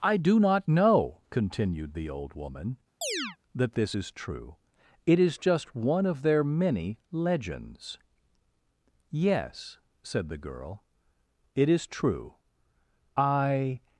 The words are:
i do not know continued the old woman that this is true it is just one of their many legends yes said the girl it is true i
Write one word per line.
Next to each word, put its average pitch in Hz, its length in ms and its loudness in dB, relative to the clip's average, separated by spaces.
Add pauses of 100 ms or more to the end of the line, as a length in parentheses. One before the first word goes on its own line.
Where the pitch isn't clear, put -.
i 208 140 2
do 190 220 4
not 196 280 4
know 165 540 4 (100)
continued 90 600 -2
the 80 160 -6
old 71 260 -8
woman 76 440 -8 (760)
that 127 180 -2
this 107 240 -2
is 98 160 -6
true - 460 -12 (500)
it 165 100 6
is 180 200 2
just - 400 0
one 147 280 2
of 151 180 -2
their 151 200 4
many 143 560 0 (100)
legends 101 880 -6 (1120)
yes 156 680 -2 (260)
said 95 240 -4
the 78 100 -8
girl 73 460 -12 (720)
it 139 140 4
is 165 180 2
true 80 480 -2 (800)
i 139 680 0 (180)